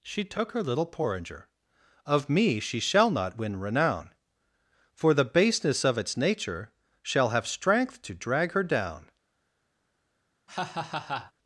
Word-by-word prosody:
She 210 - -4
took 215 +4 -5
her 235 -3 -1
little 160 +1 -1
porringer: 100 - -6 0.6
Of 145 -1 +1
me 160 - +3
she 115 +2 -4
shall 200 - +5
not 95 +1 -3
win 105 -4 -5
renown: 100 +2 0 0.8
For 160 -1 +4
the 140 -2 +4
baseness 170 - +3
of 130 -3 +3
its 105 0 -3
nature 210 - -2 0.3
shall - - +2
have - - 0
strength 250 +7 +1
to 100 - -10
drag 130 - -1
her 195 - +2
down. 105 - -3
155 Hz, 130 wpm, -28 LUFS, -, 0.8 s, shall